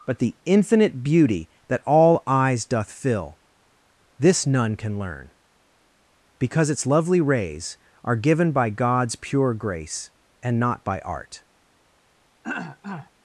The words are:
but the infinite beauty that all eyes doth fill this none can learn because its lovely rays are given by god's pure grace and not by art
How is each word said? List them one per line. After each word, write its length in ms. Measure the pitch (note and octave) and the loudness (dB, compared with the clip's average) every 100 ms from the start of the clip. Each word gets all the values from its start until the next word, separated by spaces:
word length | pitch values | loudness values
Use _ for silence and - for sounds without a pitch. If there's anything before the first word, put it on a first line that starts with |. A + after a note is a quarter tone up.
but 140 | - B2+ | -6 -4
the 160 | A#2 - | -4 -6
infinite 580 | - G3+ G3 A3+ G#3+ C3 | 2 2 4 4 2 0
beauty 460 | C3 E3 C#3 F#2 D#2+ _ - | 0 4 4 2 -6 _ -6
that 160 | B2+ | -6
all 380 | - D3+ E3 E3+ | 2 4 6 4
eyes 400 | - C3+ C3 B2 | 2 0 2 0
doth 260 | - A#2+ G#2 | -2 -4 -4
fill 460 | - C3+ G#2+ D2 - _ _ _ _ _ _ _ - | -6 -2 -2 -4 -16 _ _ _ _ _ _ _ 2
this 280 | D3+ F3+ C#3+ | 2 2 0
none 280 | C3+ A2+ | 0 0
can 220 | G#2+ G#2+ G2+ | -4 -6 -6
learn 320 | F#2+ C#2+ C2 _ _ _ _ _ _ _ _ _ _ _ | -8 -10 -16 _ _ _ _ _ _ _ _ _ _ _
because 320 | B2+ D#3+ D3+ | -2 0 0
its 160 | D3+ B2+ | 0 0
lovely 340 | D3+ E3 F3+ | 0 2 2
rays 560 | C#3+ C3 F2+ D2+ - - _ _ | 2 0 -2 -8 -14 -16 _ _
are 120 | - | -4
given 360 | A#2+ C3+ D#3+ F3 | 0 2 2 2
by 200 | C#3 A#2 | 2 -2
god's 440 | G#2 B2 B2 B2 | 0 0 0 -2
pure 380 | - - C#3 C3 | -6 -4 0 0
grace 560 | A2 A2 E2+ D#2 - - _ _ _ | -2 -6 -8 -8 -12 -14 _ _ _
and 180 | B2 A#2 | -2 0
not 240 | B2 - | 0 -2
by 180 | - F#2+ | -6 -6
art 420 | - D2+ - - _ _ _ _ _ _ _ _ _ _ - - E3+ C#3 G3+ F3 - _ | -6 -10 -12 -20 _ _ _ _ _ _ _ _ _ _ -10 -10 -10 -14 -14 -14 -14 _